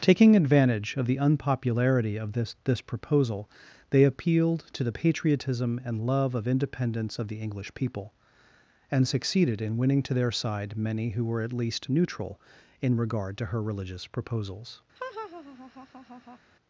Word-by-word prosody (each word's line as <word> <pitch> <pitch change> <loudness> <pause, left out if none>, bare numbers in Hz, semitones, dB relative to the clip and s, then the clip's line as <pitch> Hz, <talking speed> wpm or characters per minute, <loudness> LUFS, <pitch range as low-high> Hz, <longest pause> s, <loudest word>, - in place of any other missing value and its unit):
Taking 215 +4 +9
advantage 135 - +4
of 130 - 0
the 130 +2 +1
unpopularity 130 -5 +2
of 110 -1 -7
this 115 -1 -3
this 130 -5 0
proposal 120 -4 -1 0.4
they 135 0 +8
appealed 165 +3 +2
to - - -3
the 120 - -1
patriotism 130 -4 0
and 115 -2 -4
love 135 0 +1
of 115 - -4
independence 125 -4 -2
of 120 - -4
the 110 +1 -9
English 105 -2 -8
people, 105 -5 -6 0.8
and 130 -2 +3
succeeded 135 - +1
in 110 0 -3
winning 135 +3 +2
to 135 - -3
their 125 -1 +1
side 105 -1 -4
many 110 +1 -3
who 120 +3 -3
were 115 0 -2
at 115 +2 -5
least 120 -2 -4
neutral 165 +7 -1 0.4
in 125 -2 +2
regard 110 -4 -3
to 120 - -4
her 115 +1 -4
religious 100 -4 -7
proposals. 110 -3 -8
120 Hz, 145 wpm, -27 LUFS, 110-135 Hz, 0.8 s, Taking